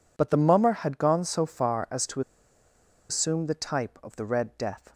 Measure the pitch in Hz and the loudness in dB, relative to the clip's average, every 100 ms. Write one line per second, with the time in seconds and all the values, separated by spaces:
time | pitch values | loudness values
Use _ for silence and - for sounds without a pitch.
0 | _ - 147 147 156 190 233 208 151 135 | _ -4 0 4 6 6 4 2 -6 0
1 | 151 170 180 - 160 - 123 113 - 127 | 2 2 0 -2 -4 -2 -2 -2 -4 -6
2 | - 135 131 _ _ _ _ _ _ _ | -6 -6 -8 _ _ _ _ _ _ _
3 | - - 160 160 156 156 - 143 117 - | -10 -4 -2 -2 -2 -6 -4 -4 -4 -10
4 | 131 - 107 120 113 - 113 90 _ | -18 -12 -2 -2 -2 -6 -8 -8 _